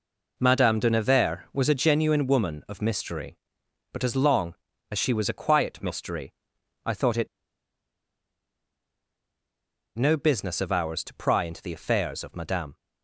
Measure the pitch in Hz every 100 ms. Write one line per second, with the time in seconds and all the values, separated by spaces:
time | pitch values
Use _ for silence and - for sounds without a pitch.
0 | _ _ _ _ 127 127 123 110 120 113
1 | 110 135 90 82 - 139 131 139 156 147
2 | 156 151 131 131 95 76 - 104 107 107
3 | - 82 71 - _ _ _ _ _ 101
4 | 123 123 143 120 85 - _ _ _ 107
5 | - 110 104 - - 151 117 - 92 -
6 | - 82 69 _ _ _ _ _ - 107
7 | 127 117 110 _ _ _ _ _ _ _
8 | _ _ _ _ _ _ _ _ _ _
9 | _ _ _ _ _ _ _ _ _ 113
10 | 139 156 160 120 95 - 90 92 80 80
11 | - - - 107 85 82 90 82 - 113
12 | 82 67 71 87 80 92 76 - _ _